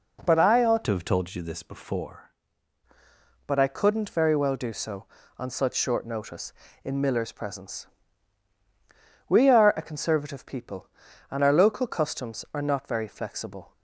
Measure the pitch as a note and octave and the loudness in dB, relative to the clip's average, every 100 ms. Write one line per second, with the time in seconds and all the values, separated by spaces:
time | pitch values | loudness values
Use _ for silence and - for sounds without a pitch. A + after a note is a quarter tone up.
0 | _ - - D#3+ F#3 A#3+ A#3 A3+ A3+ F#2+ | _ -6 0 4 4 4 4 0 0 -2
1 | - F#2 F2 F#2 E2 D#2+ - - - F#2+ | 0 0 0 -8 -8 -10 -12 -18 -6 -6
2 | D2 - - _ _ _ _ _ _ _ | -6 -14 -20 _ _ _ _ _ _ _
3 | _ _ _ _ - C3+ C3+ - G#3 G#3+ | _ _ _ _ -4 0 0 2 0 0
4 | G#3 - D#3+ D3+ C#3 C3+ A#2+ A2 - G2 | -4 0 2 2 0 -2 -6 -6 -8 -10
5 | - - _ - B2+ - C3 - - A#2+ | -12 -20 _ -10 -10 -2 -2 -2 -2 -2
6 | A2+ A2+ G#2 F2 - _ - _ - C#3 | -4 -8 -8 -14 -14 _ -20 _ -6 -2
7 | C#3 A#2+ A2+ - G#2 G2 F#2+ - - _ | 0 0 -4 -6 -10 -8 -14 -16 -16 _
8 | _ _ _ _ _ _ _ _ _ _ | _ _ _ _ _ _ _ _ _ _
9 | _ _ _ G3 C4+ A#3+ G#3 - - D3+ | _ _ _ 4 6 8 6 4 -4 -6
10 | - D#3 C#3+ C#3 - B2+ - F#2+ _ _ | 0 0 -2 -12 -10 -10 -8 -12 _ _
11 | - - _ C#3 C#3+ D3+ G#3 - B3+ - | -20 -20 _ 0 4 6 4 4 -4 -2
12 | D3+ - A#2 A2 - D3 C#3+ C#3 - A#2 | -2 -2 -8 -10 -10 -6 -2 -2 -2 -4
13 | A2 - G#2+ - G2+ F#2+ E2+ _ | -4 -8 -8 -8 -10 -12 -16 _